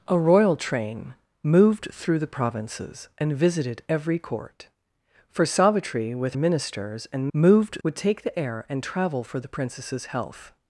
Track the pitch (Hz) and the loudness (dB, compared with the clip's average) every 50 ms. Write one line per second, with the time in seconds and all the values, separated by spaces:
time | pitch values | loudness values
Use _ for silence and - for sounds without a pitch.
0 | _ - 185 170 160 165 175 202 220 202 156 - - - 147 123 110 107 113 - | _ 0 0 2 6 6 6 6 6 4 2 0 -2 -4 -4 -4 -4 -4 -8 -10
1 | - 131 131 _ _ _ _ _ - 151 160 180 208 220 214 208 - - - - | -12 -14 -16 _ _ _ _ _ 0 4 6 8 8 6 4 0 -6 -16 -14 -6
2 | - - 170 160 151 143 - 135 127 117 110 117 110 110 - - - - - - | -2 -2 0 0 -2 -4 -4 -2 -2 -2 -2 -4 -8 -8 -10 -10 -10 -12 -12 -16
3 | - _ _ - 151 151 147 131 165 175 170 170 139 123 117 - _ - 160 151 | -20 _ _ -4 -2 -2 0 2 2 2 2 0 -4 -4 -6 -8 _ -2 -2 -2
4 | 147 165 165 170 - - 120 110 - - _ _ - _ _ _ _ _ _ _ | 0 -2 -4 -4 -4 -6 -6 -6 -6 -12 _ _ -20 _ _ _ _ _ _ _
5 | _ _ _ _ _ _ _ - 170 156 - - 185 208 214 196 - - - 117 | _ _ _ _ _ _ _ 0 0 2 4 4 4 6 4 2 -4 -2 -4 -4
6 | 110 113 120 127 127 127 127 135 151 170 175 147 - - - 104 101 104 107 113 | -4 -4 -4 -2 -4 -2 0 0 2 2 2 0 -2 -6 -8 -8 -8 -8 -10 -12
7 | - - - 135 135 139 - 151 160 180 208 220 214 - - - - 160 151 - | -12 -8 -6 -4 -4 -2 2 4 8 8 8 8 6 0 -8 -6 -6 -6 -6 -2
8 | - 202 214 - - - - 175 151 123 113 110 - - 143 135 - - - 185 | -2 -2 -2 -2 -6 -6 -6 -4 -4 -4 -6 -8 -8 -6 -6 -6 -6 -6 -4 -4
9 | 185 180 151 127 117 - - 131 120 - - - 135 127 - - 123 - 135 123 | -4 -2 -2 -4 -6 -6 -8 -8 -8 -8 -6 -6 -6 -6 -6 -12 -10 -8 -8 -8
10 | - - - 127 104 64 - - - - _ _ _ | -8 -6 -6 -6 -6 -6 -10 -18 -20 -20 _ _ _